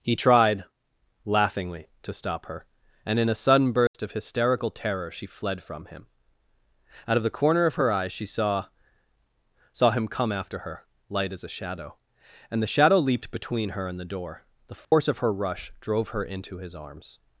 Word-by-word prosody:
He 120 - +1
tried 115 -5 +6 0.6
laughingly 95 -6 0
to - - -8
stop - - -6
her, - - -10 0.4
and 110 +2 +1
in 115 0 +3
a 110 - +1
sudden 135 +3 +5
burst 120 0 +2
of 105 - -6
hysterical 120 +1 0
terror 95 -6 -4
she - - -10
fled - - -6
from - - -12
him. - - -18 1.0
Out 115 0 +3
of 120 - 0
the 115 - +1
corner 160 +7 +3
of 160 - -1
her 130 -5 +3
eye 95 -2 0
she 95 +4 -7
saw 100 -1 -1 1.1
saw 120 -2 +4
him 115 -1 -1
come 120 0 -2
after 95 -2 -5
her, - - -11 0.3
light 100 -1 -2
as 95 - -9
a - - -10
shadow. - - -8 0.5
And 115 -1 -1
the 110 - 0
shadow 150 - +7
leaped 130 -8 0
between 110 -4 -4
her 95 0 -5
and 90 0 -8
the 90 - -9
door; 90 -3 -9 0.2
the - - -14
force 155 -2 +2
of 145 -5 0
her 120 -2 +2
rush 95 -2 -5
drove 110 +1 -1
her 105 -3 -3
into 95 -1 -9
his 90 -1 -12
arms. 75 -4 -15
110 Hz, 190 wpm, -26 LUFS, 95-120 Hz, 1.1 s, shadow